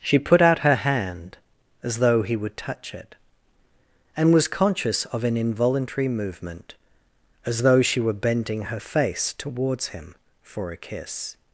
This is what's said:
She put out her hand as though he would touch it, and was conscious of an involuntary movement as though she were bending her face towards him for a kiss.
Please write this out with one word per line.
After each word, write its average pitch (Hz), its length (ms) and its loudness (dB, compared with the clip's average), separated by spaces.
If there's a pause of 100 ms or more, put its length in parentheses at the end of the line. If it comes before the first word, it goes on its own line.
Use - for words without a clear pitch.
She - 140 2
put 170 240 6
out 170 180 6
her 147 160 4
hand 95 640 -4 (460)
as 117 160 -6
though 120 240 4
he 113 120 -2
would 104 220 -6
touch - 360 -10
it, - 220 -16 (1000)
and 160 160 6
was 160 140 6
conscious - 580 0
of 117 180 -4
an 117 140 0
involuntary 120 720 0
movement 92 680 -6 (720)
as 117 160 -4
though 131 200 6
she - 180 0
were 113 140 0
bending 110 500 -2
her 107 180 -8
face - 540 -4
towards 131 540 -4
him 80 260 -14 (280)
for 90 300 -8
a 85 40 -10
kiss. - 600 -12 (180)